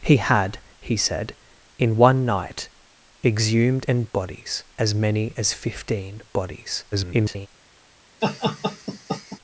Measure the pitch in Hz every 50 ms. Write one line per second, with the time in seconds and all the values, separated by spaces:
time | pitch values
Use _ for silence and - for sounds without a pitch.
0 | - - 151 117 - - 127 107 95 95 - - - - - - - - 113 101
1 | - - 85 - 107 113 - _ - - - _ - - _ - 127 113 110 110
2 | 120 127 131 131 127 120 104 95 - - - - - - - - - _ _ _
3 | _ _ _ _ - 127 107 107 110 107 113 113 117 127 131 131 - - 123 120
4 | 113 101 - 101 92 87 - - - - - - - - - - 117 104 104 107
5 | 107 107 107 107 110 117 - - 107 - - - - - - - - - 120 101
6 | 95 98 101 107 - _ _ 101 92 92 - - - - - - - - 104 98
7 | 98 87 87 117 107 104 - 98 98 - _ - _ _ _ _ _ _ _ _
8 | _ _ _ _ 220 - - - - 170 - - - 208 - - - - - -
9 | - - - - - - 202 -